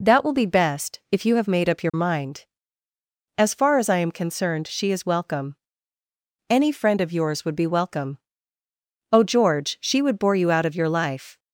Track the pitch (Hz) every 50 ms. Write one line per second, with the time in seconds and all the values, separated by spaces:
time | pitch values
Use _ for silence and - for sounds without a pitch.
0 | 196 214 233 277 285 311 285 269 226 185 - 185 175 156 139 147 - - - -
1 | _ _ - 190 - 220 233 233 214 202 185 175 175 175 165 - - 165 160 160
2 | 175 180 165 147 139 135 139 - _ _ _ _ _ _ _ _ _ _ _ _
3 | _ _ _ _ _ _ _ - 214 214 - - 269 285 294 262 220 - 190 180
4 | 170 170 - - 175 170 - - 190 175 165 156 160 - - - - 196 190 180
5 | - 185 170 175 175 - 156 143 139 143 139 _ _ _ _ _ _ _ _ _
6 | _ _ _ _ _ _ _ _ _ _ 233 262 294 302 285 - - 214 208 196
7 | 185 160 175 165 160 156 151 - - 165 151 160 170 160 170 170 180 - - 151
8 | 139 135 139 - _ _ _ _ _ _ _ _ _ _ _ _ _ _ _ _
9 | _ _ - 226 226 - - 240 226 180 151 147 143 - - _ - - - 269
10 | 285 285 226 196 208 202 196 190 175 170 165 160 165 165 151 175 165 160 165 165
11 | 165 143 135 135 - - - _ _ _